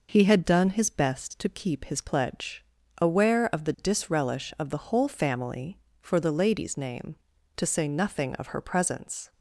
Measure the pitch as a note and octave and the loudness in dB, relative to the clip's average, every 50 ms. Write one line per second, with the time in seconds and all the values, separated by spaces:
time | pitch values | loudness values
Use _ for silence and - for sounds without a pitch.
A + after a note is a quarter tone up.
0 | _ - - G#3+ G3+ F#3+ G#3+ F#3 D#3+ - F3 F3 F#3 F#3+ F#3+ A3+ A3 - _ - | _ 4 6 6 8 8 8 6 6 4 4 6 6 4 2 0 -2 -2 _ 0
1 | D3 C3 C3 - - - - _ - G3+ - - - G3 D3 - - - C#3+ - | 0 0 0 -4 -10 -16 -12 _ -6 -6 -6 -4 -4 -4 -4 -4 -6 -8 -8 -8
2 | _ - - C#3+ B2+ - - - - - - - _ _ _ _ _ _ _ - | _ -2 -2 0 0 -2 -4 -10 -12 -12 -12 -14 _ _ _ _ _ _ _ 0
3 | E3+ E3+ E3 G3 G#3 A3+ A#3 A#3 A#3 - - D#3 D#3 D#3 D3+ - - F#3 G#3 - | 0 2 4 4 4 4 4 2 0 0 -2 -2 -2 -4 -4 -2 0 0 0 0
4 | - - D#3+ D#3 C#3 B2 B2 C3+ - - - - D#3 C#3 D3 C#3+ - - A3 A#3+ | -2 -2 0 0 0 0 -2 -4 -6 -10 -8 -8 -6 -6 -6 -8 -4 -2 0 0
5 | C4+ C#4+ - - D#3+ C#3+ B2+ B2 B2 B2 - B2 C3 E3+ G3+ _ _ _ _ _ | 0 0 -2 -2 -2 -2 0 -2 -4 -6 -8 -8 -10 -10 -12 _ _ _ _ _
6 | _ - F#3 E3+ D#3 E3 D3 D#3 F#3+ A3 A3 - E3 E3 - D3 C#3 C3 A#2+ - | _ 0 0 2 2 2 0 2 2 2 2 0 -4 -6 -6 -6 -6 -6 -6 -8
7 | - - D#3 _ _ _ _ _ _ _ _ - F3+ - - - D#3 C#3+ C#3+ D#3 | -10 -12 -14 _ _ _ _ _ _ _ _ -4 -4 -2 0 0 0 0 0 -2
8 | G3+ G#3 - - C#3+ B2+ - - - - - B2 - - - F3+ F3+ - B2 - | -2 -2 -2 -4 -4 -4 -4 -8 -8 -8 -8 -8 -8 -2 0 0 0 0 -4 -8
9 | - - - - - - _ _ | -10 -12 -14 -14 -14 -16 _ _